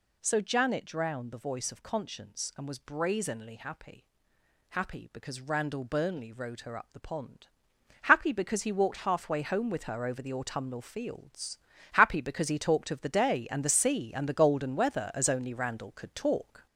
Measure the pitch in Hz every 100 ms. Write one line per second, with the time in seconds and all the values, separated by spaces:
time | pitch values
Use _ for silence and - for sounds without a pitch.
0 | _ _ - 220 196 240 254 220 - 160
1 | 160 139 120 120 143 127 - 113 - 220
2 | 170 - 101 - - - 139 131 - 147
3 | 170 214 165 113 110 113 135 160 - -
4 | _ _ _ _ _ _ _ 180 185 -
5 | 180 - - 127 131 151 151 139 123 151
6 | 175 190 113 113 120 120 123 117 - -
7 | - 160 120 - - _ _ _ _ -
8 | - 311 330 214 185 208 220 196 196 -
9 | 202 180 - 151 147 190 240 170 - 113
10 | 123 123 131 131 135 147 131 123 - 214
11 | 233 - - - - - _ - - -
12 | 208 165 135 - 147 151 - 156 - 143
13 | 139 196 262 156 117 139 143 - 254 269
14 | 113 131 143 139 151 143 135 135 147 -
15 | 104 - 135 131 127 120 123 113 104 -
16 | - - 294 262 - - _